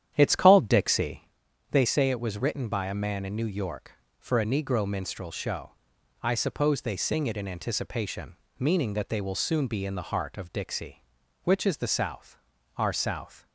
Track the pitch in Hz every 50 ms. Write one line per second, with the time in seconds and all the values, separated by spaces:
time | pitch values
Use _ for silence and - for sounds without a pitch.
0 | _ _ _ - 147 - - - - 185 202 190 123 101 123 104 - - - -
1 | 87 71 69 - _ _ _ _ _ _ _ _ _ _ - 139 127 - - 151
2 | 135 135 131 113 117 113 98 104 120 143 - 143 127 107 107 101 95 95 98 101
3 | 101 104 101 98 98 98 104 110 113 110 95 101 98 87 73 64 _ - - _
4 | _ _ _ _ _ - 127 117 107 107 123 151 147 139 131 113 101 98 101 98
5 | 95 - - - 95 85 - - - - 95 80 69 - _ _ _ _ _ _
6 | _ _ _ _ - 120 120 - - 139 - - 147 151 147 - - 123 101 92
7 | - - - 160 151 120 101 107 98 98 90 82 - 120 110 - 98 - - 120
8 | 107 - - - 76 65 - _ _ _ _ - 123 143 180 180 135 107 101 104
9 | 101 _ 120 107 98 98 95 - - - 160 156 143 110 117 101 95 98 98 92
10 | 82 - - 92 78 69 - - 90 85 - - 95 - - - - 73 - _
11 | _ _ _ _ _ _ _ _ _ 175 190 - - 202 160 - 127 113 - -
12 | 101 85 - - - - - _ _ _ _ _ _ _ _ - 113 101 92 -
13 | - - 92 78 67 - - - _ _